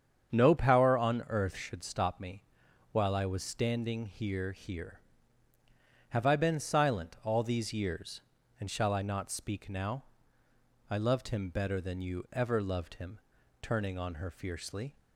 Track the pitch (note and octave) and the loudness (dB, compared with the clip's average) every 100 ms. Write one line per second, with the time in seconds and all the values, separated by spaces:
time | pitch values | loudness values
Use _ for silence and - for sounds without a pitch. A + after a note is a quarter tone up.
0 | _ _ _ A2+ B2+ E3+ A#2+ B2+ C3 B2+ | _ _ _ 6 8 8 6 8 8 6
1 | A#2 A#2+ - A2 F#2+ - - F2+ - - | 2 0 -2 0 0 -4 -10 -10 -8 -2
2 | F#2 - F#2 G2 _ _ _ _ _ A2 | -2 -2 -12 -12 _ _ _ _ _ 2
3 | G2 G2 G2 F#2 - - A#2 A#2 A2+ A2+ | 2 2 0 -2 -6 -2 0 0 -2 -4
4 | A2 - G#2 F#2+ F#2+ F#2+ - E2+ - - | -6 -4 -4 -2 -4 -6 -8 -8 -8 -14
5 | _ _ _ _ _ _ _ _ _ _ | _ _ _ _ _ _ _ _ _ _
6 | _ A#2+ B2+ D3 E3 D#3 - D3+ D3 G#2 | _ 0 2 4 2 0 0 4 4 2
7 | D#2+ - A2 A2+ A2+ A#2+ A2 G#2+ G2 E2 | -4 -8 0 0 2 -2 -2 -2 -2 -4
8 | - - _ _ _ _ G2+ - G#2+ G2+ | -8 -14 _ _ _ _ -8 0 0 0
9 | G2+ G2 F#2 - - G2+ - F#2+ G2 C3 | -2 -4 -6 -8 -6 -6 -4 -4 -4 -6
10 | - _ _ _ _ _ _ _ _ G#2 | -12 _ _ _ _ _ _ _ _ -2
11 | A2+ B2+ - G#2+ F#2+ G2+ G2 G2 F2+ F2+ | 0 0 0 -4 -2 -2 -2 -2 -4 -4
12 | F#2 F2+ - B2+ A#2+ A2+ G2 F2+ E2+ - | -4 -6 -6 -4 0 0 0 -4 -4 -12
13 | F2+ G#2 _ _ _ _ - A2+ G2 F#2 | -12 -14 _ _ _ _ -2 -2 -2 -4
14 | F2+ D#2 F#2 - F#2+ E2+ - G2 C3+ - | -6 -6 -8 -6 -8 -6 -8 -8 -10 -12
15 | _ | _